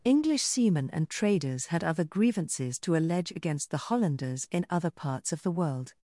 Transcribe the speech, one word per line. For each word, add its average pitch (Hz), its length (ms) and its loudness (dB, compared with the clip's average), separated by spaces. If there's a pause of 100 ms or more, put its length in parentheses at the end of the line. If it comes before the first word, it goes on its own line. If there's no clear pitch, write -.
English 294 380 4
seamen 170 520 2
and 160 180 -2
traders 143 560 0
had 165 180 -2
other 160 220 0
grievances 165 720 0
to 170 160 0
allege 170 360 0
against 160 380 -4
the 151 220 -4
Hollanders 139 580 0
in 175 200 0
other 175 200 0
parts - 440 -4
of 156 80 -6
the 185 100 0
world. 143 420 -2 (240)